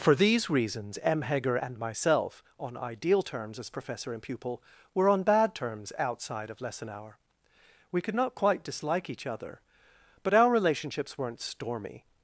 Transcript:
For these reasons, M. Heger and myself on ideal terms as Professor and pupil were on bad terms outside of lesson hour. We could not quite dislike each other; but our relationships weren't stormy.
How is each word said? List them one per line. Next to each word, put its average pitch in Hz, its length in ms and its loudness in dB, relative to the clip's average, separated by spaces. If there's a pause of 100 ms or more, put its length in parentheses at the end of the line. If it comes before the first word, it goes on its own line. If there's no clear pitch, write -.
For 147 140 6
these 214 340 4
reasons, 110 540 0
M. 160 180 2
Heger 131 360 0
and 123 220 -4
myself 113 640 0 (160)
on 123 200 -10
ideal 135 440 0
terms 110 380 -8
as 113 100 -12
Professor 123 440 -8
and 110 80 -8
pupil 123 420 -8 (320)
were 190 140 6
on 190 140 4
bad 214 300 4
terms 107 460 -8
outside 117 500 -4
of 110 120 -12
lesson 113 260 -8
hour. 107 300 -12 (720)
We 180 80 0
could 196 160 -4
not 254 180 0
quite 202 300 2
dislike 156 460 -4
each 123 180 -8
other; 107 320 -8 (640)
but 190 100 2
our 233 160 10
relationships 160 680 0
weren't 120 240 -6
stormy. 117 640 -8 (180)